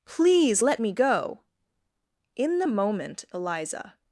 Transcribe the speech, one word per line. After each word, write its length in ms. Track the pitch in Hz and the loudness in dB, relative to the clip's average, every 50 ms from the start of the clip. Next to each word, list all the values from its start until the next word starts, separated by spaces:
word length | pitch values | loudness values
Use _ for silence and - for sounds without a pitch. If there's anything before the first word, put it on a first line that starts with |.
| _ | _
Please 580 | - - - 330 359 359 349 320 254 208 196 | -10 -2 2 4 6 6 6 4 4 2 2
let 180 | 233 269 - - | 2 2 2 0
me 120 | 226 208 | -2 -4
go!" 500 | 180 247 254 269 233 165 - - - - _ _ _ _ _ _ _ _ _ _ _ _ _ _ _ _ _ _ _ | 0 0 2 2 2 0 0 -4 -10 -12 _ _ _ _ _ _ _ _ _ _ _ _ _ _ _ _ _ _ _
"In 240 | - 262 311 349 349 | -4 -2 0 0 0
the 80 | 381 | 0
moment, 600 | 320 226 202 196 208 214 190 143 151 - - - _ - | 0 0 0 0 -2 -2 -4 -8 -10 -14 -16 -16 _ -10
Eliza." 640 | 180 180 175 170 160 160 - - - - - _ _ _ _ | -8 -6 -4 -4 -6 -6 -8 -10 -12 -12 -16 _ _ _ _